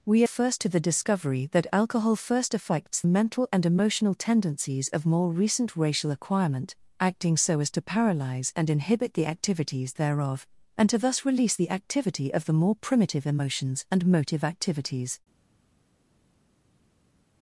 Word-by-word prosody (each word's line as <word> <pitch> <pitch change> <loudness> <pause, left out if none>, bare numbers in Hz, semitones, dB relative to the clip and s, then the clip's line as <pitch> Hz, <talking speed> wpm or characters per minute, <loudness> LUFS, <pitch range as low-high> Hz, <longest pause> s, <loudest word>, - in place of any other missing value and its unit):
We 220 +2 +5
first 245 +1 -1
to 215 - 0
the 175 -3 +1
discovery 155 -6 0
that 175 -2 +3
alcohol 225 +1 +2
first 245 +3 -1
affects 160 -8 -2
mental 225 +7 +2
and 190 -3 +2
emotional 200 +3 +2
tendencies 155 -11 -1
of 165 -1 -4
more 170 +1 +2
recent 215 +6 0
racial 150 -2 0
acquirement, 155 -3 -2 0.2
acting 180 -3 +1
so 160 -1 +3
as 145 -2 0
to 170 - -3
paralyze 145 - -1
and 165 -2 +1
inhibit 215 - 0
the 160 -2 0
activities 150 -6 -3
thereof, 145 -3 -2 0.3
and 215 -2 +4
to 235 - +3
thus 255 +2 0
release 255 -6 +2
the 175 -2 -1
activity 185 - -3
of 155 - -1
the 160 - 0
more 175 +7 +4
primitive 195 - 0
emotions 140 -1 -2
and 185 -1 +2
motive 160 -3 +2
activities. 145 -6 -3
175 Hz, 145 wpm, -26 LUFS, 145-215 Hz, 0.3 s, We